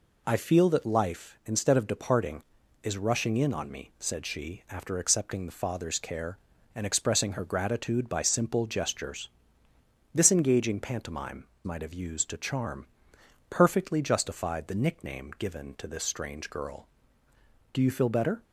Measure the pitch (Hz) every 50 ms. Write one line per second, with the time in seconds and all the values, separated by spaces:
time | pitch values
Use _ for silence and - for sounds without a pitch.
0 | _ _ _ _ _ 110 117 110 - - 165 170 180 185 156 143 - 113 107 113
1 | 104 87 85 - - - - _ _ - 110 107 - - 139 131 110 104 107 -
2 | - - 127 120 92 76 78 71 - _ _ _ _ _ _ _ - 107 104 98
3 | 98 110 120 - - 120 110 117 147 147 107 76 76 69 69 67 - - _ _
4 | - - 92 80 65 - - 78 73 80 92 - _ - 90 90 - - 95 90
5 | 87 - - 107 - - - 98 92 85 - - - 92 90 87 87 82 - -
6 | - - 87 80 82 85 90 - _ _ _ _ _ _ _ 117 104 98 - -
7 | - 123 107 - - 101 98 - 92 87 - 92 95 104 117 117 - - 117 120
8 | 123 117 90 80 - - - 127 117 113 - 120 117 110 - 98 82 - - -
9 | 76 69 69 - - - _ _ _ _ _ _ _ _ _ _ _ _ _ _
10 | _ _ - 143 165 - 196 180 151 131 127 123 110 117 104 98 - - 127 110
11 | - - 80 71 69 65 69 - - _ _ _ _ 92 85 80 80 78 82 90
12 | 90 85 80 76 - - - 82 - - 139 135 117 98 - 67 - _ _ _
13 | _ - - _ - - _ _ _ _ - - 175 175 - 190 180 - 165 156
14 | 143 - 117 98 - - - - - 85 82 80 80 - 95 101 123 165 - -
15 | - 80 67 65 67 71 - _ 110 95 82 76 69 69 65 - - 78 78 78
16 | - - - - 82 71 71 76 78 - - 76 71 69 67 - - _ _ _
17 | _ _ _ _ _ _ _ _ _ _ _ _ _ _ - 135 131 131 - -
18 | 131 120 110 120 113 147 220 226 _ _